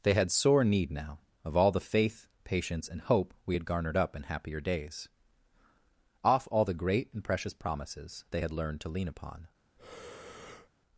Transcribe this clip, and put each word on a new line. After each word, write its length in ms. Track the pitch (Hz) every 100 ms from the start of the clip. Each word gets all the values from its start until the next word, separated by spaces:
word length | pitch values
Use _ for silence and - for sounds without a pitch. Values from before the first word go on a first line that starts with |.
They 100 | 104
had 180 | 101 92
sore 320 | - 139 143
need 280 | 117 101 76
now 280 | 73 76 76 _ _
of 120 | 82
all 160 | 80 98
the 80 | 131
faith, 480 | - 110 107 - - _
patience 440 | - 92 - 82 -
and 120 | 87
hope 320 | - 117 90 -
we 100 | -
had 120 | 87
garnered 320 | 82 85 82 92
up 180 | 90
in 80 | 78
happier 380 | - 76 - 78
days; 480 | 73 85 73 - - _ _ _ _ _ _ _ _ _ _ _
off 240 | 107 127 -
all 140 | 110
the 80 | 101
great 400 | 82 87 104 135
and 100 | 107
precious 300 | - 92 98
promises 720 | - - 76 69 73 - - _
they 120 | 87
had 120 | 82
learned 280 | 80 78 76
to 60 | 82
lean 200 | 85 90
upon. 400 | - - 71 82 _ _ _ - - - - - - - - - _ _